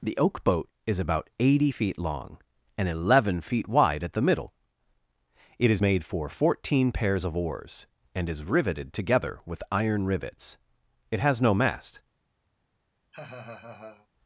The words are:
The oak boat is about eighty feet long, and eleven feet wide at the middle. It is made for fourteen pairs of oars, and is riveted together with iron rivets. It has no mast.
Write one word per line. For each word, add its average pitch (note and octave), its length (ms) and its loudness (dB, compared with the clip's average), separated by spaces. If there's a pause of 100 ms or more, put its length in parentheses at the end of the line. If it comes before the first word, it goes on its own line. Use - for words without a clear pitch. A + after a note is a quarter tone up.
The G#2+ 140 -4
oak E3+ 260 0
boat F2 240 2 (200)
is G2 120 0
about D#2+ 300 -2 (100)
eighty C#3+ 300 4
feet A2 320 -2
long, D#2 380 -6 (400)
and G2 100 0
eleven F2+ 540 4
feet - 260 -4
wide G2 340 2
at E2 120 -6
the A2 80 0
middle. C3+ 320 0 (1040)
It A#2 120 6
is G2 120 4
made G2 240 4
for D#2 240 -4
fourteen C3+ 640 0
pairs G2 320 0
of E2+ 100 -2
oars, D#2 520 -6 (280)
and E2+ 140 -2
is D2+ 160 -6
riveted E2+ 480 -2
together G#2 540 -2
with E2 160 -10 (100)
iron G#2 320 0
rivets. - 540 -4 (520)
It A2 100 -2
has C3+ 220 0
no A2+ 140 6
mast. G2+ 460 -2 (2250)